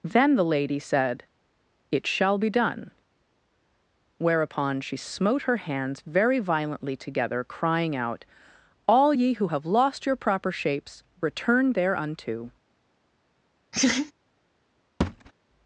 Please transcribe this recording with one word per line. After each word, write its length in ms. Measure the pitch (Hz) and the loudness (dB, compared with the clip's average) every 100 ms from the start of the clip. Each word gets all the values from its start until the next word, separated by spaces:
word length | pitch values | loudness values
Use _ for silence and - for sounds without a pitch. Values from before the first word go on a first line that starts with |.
Then 300 | 165 233 285 | 2 4 4
the 120 | 262 | 4
lady 340 | 170 147 143 143 | 4 2 0 -4
said: 460 | - 143 131 123 - _ _ _ _ _ _ | 0 0 2 -2 -10 _ _ _ _ _ _
"It 160 | 135 - | -2 -2
shall 320 | - 190 202 | 0 2 2
be 100 | 214 | 0
done." 440 | 240 208 - - _ _ _ _ _ _ _ _ _ _ _ _ _ | 0 0 -4 -14 _ _ _ _ _ _ _ _ _ _ _ _ _
Whereupon 640 | 165 165 156 - 139 135 | 0 2 0 -2 -2 -2
she 140 | - | -6
smote 480 | 135 - - 196 277 | -10 -10 -2 0 0
her 140 | - 240 | 0 -2
hands 460 | - 135 135 139 - | -2 -4 -4 -6 -2
very 320 | 170 226 262 | 0 2 0
violently 560 | 180 156 151 147 143 | 0 0 -2 -6 -6
together 480 | 135 - 135 117 120 | -8 -6 -2 -2 -4
crying 540 | 123 - 165 165 165 135 | -6 -4 0 0 0 -2
out: 280 | 117 113 - - - - _ _ - | -4 -6 -12 -20 -20 -20 _ _ 4
"All 260 | 240 285 | 6 6
ye 220 | 285 247 | 4 2
who 140 | 240 | 0
have 200 | 190 151 | -2 -2
lost 400 | 156 220 269 - | 0 2 2 0
your 120 | 277 262 | -4 -2
proper 340 | - 190 185 | 0 0 -2
shapes, 540 | - 160 143 - - _ _ | -2 -2 -2 -6 -20 _ _
return 540 | 156 - - 240 269 | -4 -2 2 4 4
thereunto." 760 | 202 180 196 151 160 - 113 120 _ _ _ _ _ _ _ _ _ _ _ _ - 254 240 302 _ _ _ _ _ _ _ _ _ - - - _ _ _ | 2 0 0 -4 -6 -6 -8 -8 _ _ _ _ _ _ _ _ _ _ _ _ 0 2 2 -4 _ _ _ _ _ _ _ _ _ -4 -4 -20 _ _ _